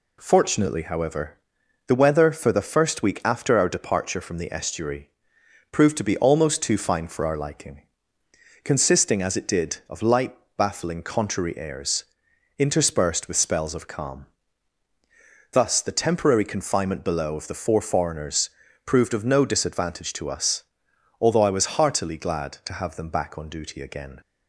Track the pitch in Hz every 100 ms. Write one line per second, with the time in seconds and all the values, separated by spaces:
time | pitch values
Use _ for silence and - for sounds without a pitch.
0 | _ _ - 190 - - 92 80 80 82
1 | 80 73 76 _ _ _ _ _ - 127
2 | 139 151 160 151 120 101 - 156 160 -
3 | 104 - 110 120 - 113 92 87 - 92
4 | - 90 - 85 87 80 - - 76 71
5 | - _ _ _ _ _ _ - 151 151
6 | 104 - 127 147 156 - - 107 - 85
7 | 82 - 78 78 73 73 69 71 _ _
8 | _ _ _ _ _ _ - 139 - 175
9 | - 104 92 98 - 92 80 - _ -
10 | 110 123 135 - _ - 101 - 85 85
11 | - - 104 - 85 - 76 65 - -
12 | - _ _ _ _ - 139 160 147 -
13 | 87 82 - 82 - 85 80 80 - -
14 | 71 67 69 _ _ _ _ _ _ _
15 | _ _ _ _ _ 131 117 - - -
16 | 156 175 156 117 101 101 - 98 95 95
17 | - 85 78 78 - - - 110 - 98
18 | 87 80 73 - - _ _ _ - 127
19 | 120 113 117 139 123 107 90 - 87 -
20 | - - 73 69 - - _ _ _ _
21 | _ _ 117 113 104 98 - - 151 -
22 | 85 80 87 78 69 - - 92 90 -
23 | 82 80 73 - 78 82 76 71 69 -
24 | 69 67 _ _